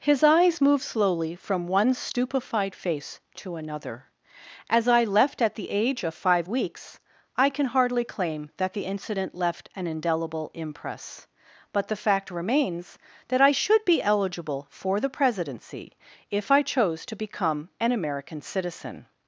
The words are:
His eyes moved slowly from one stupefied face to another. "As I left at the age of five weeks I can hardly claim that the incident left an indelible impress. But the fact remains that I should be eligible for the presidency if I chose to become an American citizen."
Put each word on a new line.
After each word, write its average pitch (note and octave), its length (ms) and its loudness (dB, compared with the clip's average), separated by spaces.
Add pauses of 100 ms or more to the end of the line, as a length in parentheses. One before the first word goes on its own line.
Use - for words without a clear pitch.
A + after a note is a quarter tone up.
His C#4+ 220 4
eyes E4 360 6
moved C#4+ 240 4
slowly F3 520 0
from F3 320 -4
one G3+ 260 2
stupefied A#3+ 800 -2
face - 460 -6 (160)
to F3+ 200 -10
another. D3+ 500 -8 (640)
"As A#3 200 2
I A#3+ 160 4
left A3 400 2
at G#3+ 100 2
the G#3+ 160 -8
age A#3 340 0
of D#3+ 120 -4
five F3 340 2
weeks - 540 -4 (360)
I C4+ 120 4
can C#4 180 0
hardly B3 380 0
claim D#3 540 -4
that F#3 160 -2
the G3+ 100 -4
incident G3 500 -4
left F3 400 -2
an F3+ 140 -4
indelible D#3+ 680 -2
impress. - 720 -10 (460)
But G3+ 160 0
the G#3 140 -6
fact G3 280 0
remains F3+ 680 -2 (300)
that B3+ 140 0
I C#4 100 8
should G#4 340 2
be E4 160 2
eligible F3+ 680 -2
for F#3+ 300 -2
the C4 100 -2
presidency D#3+ 840 -4 (340)
if G3+ 180 -2
I C#4 140 4
chose F3+ 420 0
to G#3 200 -8
become D#3+ 440 -2 (120)
an A#3+ 100 2
American D3+ 500 -4
citizen." C3+ 680 -8 (180)